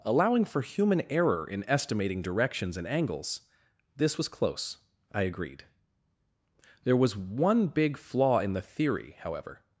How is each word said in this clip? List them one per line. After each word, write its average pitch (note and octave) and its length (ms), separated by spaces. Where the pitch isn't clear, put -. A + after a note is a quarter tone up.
Allowing G3 420
for - 160
human G3 400
error C3 360
in G2 220
estimating G2 540
directions F#2 520
and F2 120
angles, A#2+ 540
this D3+ 220
was D#3+ 100
close. - 520
I G#2 120
agreed. E2 420
There B2+ 140
was B2 180
one D3+ 520
big D3+ 300
flaw B2+ 420
in G2 140
the F#2+ 100
theory, G2 560
however. D#2+ 420